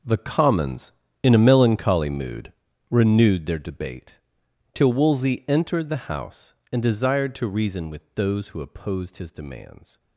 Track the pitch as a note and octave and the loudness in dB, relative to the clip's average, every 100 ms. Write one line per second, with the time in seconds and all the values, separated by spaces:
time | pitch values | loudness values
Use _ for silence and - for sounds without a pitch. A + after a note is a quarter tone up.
0 | A#2+ A2 - - D3 G2 C#2+ B1 - _ | -2 -4 -2 0 2 2 -2 -8 -14 _
1 | _ _ C3+ A2+ A2+ C3+ A#2+ G#2+ - F2+ | _ _ 4 6 8 6 4 2 0 0
2 | D2+ C#2+ B1+ A1+ - _ _ _ _ A#2+ | -2 -6 -8 -12 -16 _ _ _ _ 2
3 | A2+ A2 A2+ F#2 D#2+ E2 C#2+ C#2+ C#2+ B1+ | 4 6 4 4 -2 -6 -6 -10 -10 -10
4 | _ _ _ _ _ _ _ - C#3 A#2+ | _ _ _ _ _ _ _ 0 0 2
5 | D#3 C#3 C3+ B2 - D3 E3+ E3+ D3+ C#3+ | 0 0 -2 -4 -2 -2 0 -6 -4 -8
6 | - D2 - - - _ _ B2 A#2 G#2 | -6 -8 -8 -16 -20 _ _ -2 -2 0
7 | B2+ C#3 C#3 B2+ A2 G2+ G#2+ F2+ D#2+ D#2 | -2 -2 -4 -6 -4 -2 -4 -4 -8 -12
8 | _ - G2 G2+ G2 E2 C#2 - - F#2+ | _ -4 -2 -2 -6 -12 -12 -10 -8 -6
9 | F2+ - E2+ - D2 A#1+ G1+ G1+ - _ | -8 -12 -14 -12 -14 -14 -16 -20 -20 _
10 | _ | _